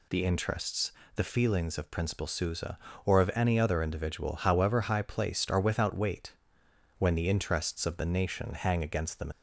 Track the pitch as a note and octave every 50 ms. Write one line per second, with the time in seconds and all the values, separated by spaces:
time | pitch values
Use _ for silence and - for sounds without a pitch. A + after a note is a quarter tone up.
0 | _ _ - F2+ F2+ F#2 F2 E2+ - - - - - - - - - - - -
1 | - - - - F#2 - - A#2+ A#2+ A#2 G2+ F2+ E2 E2 - - - _ - -
2 | E2 D#2 - - D2+ D2 - - F2+ E2+ E2 - - - - - - - - -
3 | - G2+ G2 F#2+ F#2 G2 - A2+ A#2+ A#2+ A#2 A2+ A2+ A2+ F2+ E2 D#2+ D#2 D#2+ D#2+
4 | D#2+ D#2+ D#2 - D#2+ - - - - G2 F2+ F2+ F#2 G2+ A#2 A#2+ G#2+ - G#2+ G#2+
5 | G#2 - - - A2 F#2 - - - - - F#2+ F#2+ A2 G#2+ - A2 G#2 - F#2+
6 | G#2+ G2+ - - - - - _ _ _ _ _ _ _ _ _ _ _ _ _
7 | - F2 E2 E2 E2+ F#2 G2+ G2 - - F2+ D#2 - - - - - E2+ E2 -
8 | - E2+ F2 F#2 F#2+ F2 - - - - - - - F#2+ F2+ E2+ D#2 D#2 - D#2
9 | D#2+ - - - - D2 - _